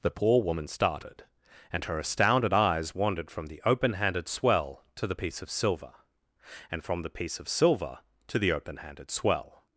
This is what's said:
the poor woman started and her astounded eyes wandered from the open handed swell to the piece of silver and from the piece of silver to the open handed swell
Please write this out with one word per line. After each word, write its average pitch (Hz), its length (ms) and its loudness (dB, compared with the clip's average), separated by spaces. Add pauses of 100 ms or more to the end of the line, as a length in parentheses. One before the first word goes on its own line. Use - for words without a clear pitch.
the 87 100 0
poor 113 320 4
woman 82 260 -2
started - 560 -4 (480)
and - 140 -4
her 80 140 -2
astounded 107 540 2
eyes 87 420 2
wandered 92 360 -2
from 78 160 -8
the 76 180 -14
open 123 280 2
handed 90 340 -2
swell 82 560 0 (120)
to - 120 -4
the 92 80 -4
piece - 280 -6
of 92 80 -14
silver 85 440 -2 (800)
and 85 120 -8
from 87 180 -2
the 80 80 -8
piece - 300 -10
of 82 80 -12
silver 92 520 2 (280)
to 113 120 -2
the 95 120 4
open 76 260 -4
handed 73 340 -14
swell - 520 -2 (120)